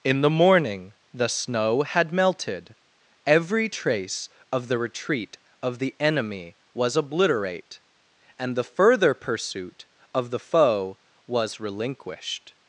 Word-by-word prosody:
In 135 +1 +2
the 145 0 +5
morning 155 - +4 0.2
the 120 -2 0
snow 115 +2 0
had 165 +2 +1
melted, 185 -1 0 0.5
every 165 +10 +3
trace 95 - -3 0.2
of 130 -2 -2
the 125 -1 0
retreat 120 -2 -4 0.2
of 125 -1 -4
the 135 +2 -4
enemy 110 - -1 0.2
was 125 +3 -1
obliterate, 150 - 0 0.6
and 125 -1 -4
the 125 - 0
further 225 - +5
pursuit 90 -2 -7 0.3
of 125 -2 -2
the 120 - -4
foe 100 - +2 0.3
was 115 -4 -2
relinquished. 110 +5 -7
125 Hz, 125 wpm, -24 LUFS, 110-155 Hz, 0.6 s, the